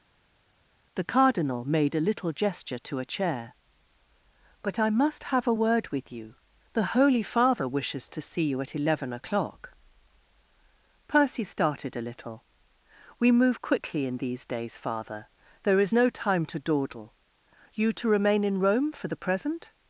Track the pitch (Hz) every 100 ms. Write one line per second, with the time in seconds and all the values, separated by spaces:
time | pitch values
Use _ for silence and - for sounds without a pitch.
0 | _ _ _ _ _ _ _ _ _ -
1 | 175 254 262 226 147 123 127 156 147 156
2 | 165 214 175 151 208 175 - 123 - 135
3 | 127 - 185 127 117 _ _ _ _ _
4 | _ _ _ _ _ _ 208 202 220 220
5 | 294 - - 262 240 220 226 226 - 139
6 | - 117 110 - _ _ _ - 180 240
7 | 277 247 202 233 254 254 131 139 - 139
8 | - - - - 156 131 135 156 147 156
9 | 127 123 - 202 - - - - - _
10 | _ _ _ _ _ _ _ _ _ _
11 | - 302 277 - 202 - 165 143 127 120
12 | 117 117 120 113 _ _ _ _ _ -
13 | - - 240 240 254 233 - 277 - 156
14 | 131 123 127 123 - 120 117 - 123 113
15 | 110 107 107 _ _ _ 208 196 196 226
16 | 247 - 214 185 160 165 151 147 135 120
17 | 104 _ _ _ _ _ _ - 220 220
18 | 233 208 202 208 202 196 196 220 294 -
19 | 175 - - 190 294 330 - _